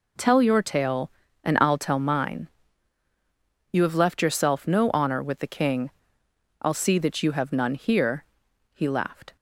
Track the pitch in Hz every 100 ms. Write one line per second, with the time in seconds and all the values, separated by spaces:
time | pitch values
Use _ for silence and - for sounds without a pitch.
0 | _ - - 254 233 220 - 151 135 131
1 | - _ _ _ - 156 147 147 - 135
2 | 139 147 - - 170 _ _ _ _ _
3 | _ _ _ _ _ _ _ 180 175 165
4 | 175 - 160 - 151 139 - 185 226 151
5 | 143 131 139 139 143 - 147 127 127 _
6 | _ _ _ _ _ _ 156 151 - 180
7 | 156 - 156 143 135 131 123 135 - 226
8 | 117 143 _ _ _ _ _ _ 147 135
9 | - - - _